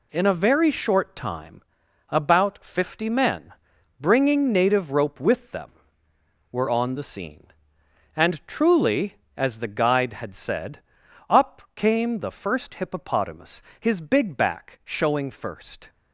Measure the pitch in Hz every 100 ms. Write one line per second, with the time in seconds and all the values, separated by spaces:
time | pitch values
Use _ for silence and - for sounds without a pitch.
0 | _ 156 196 175 202 285 330 - - 190
1 | - - 113 82 78 85 _ _ _ _
2 | _ 156 147 175 202 - - - 185 -
3 | 220 240 247 87 76 - _ _ _ _
4 | 147 240 277 285 277 196 190 202 160 143
5 | 143 - 151 247 - 85 76 _ _ _
6 | _ _ _ _ _ 123 127 120 123 131
7 | 139 - 82 76 - _ _ _ _ _
8 | _ - 170 156 - - 320 349 131 110
9 | 196 _ _ - 135 113 110 104 120 127
10 | 123 107 107 95 - 87 92 151 _ _
11 | _ - - 240 277 - - - 214 226
12 | 233 226 98 - 196 247 - - 185 175
13 | - 113 87 80 85 - - - 226 196
14 | 151 277 220 135 104 82 - - - -
15 | 156 147 139 - 104 78 - - - _
16 | _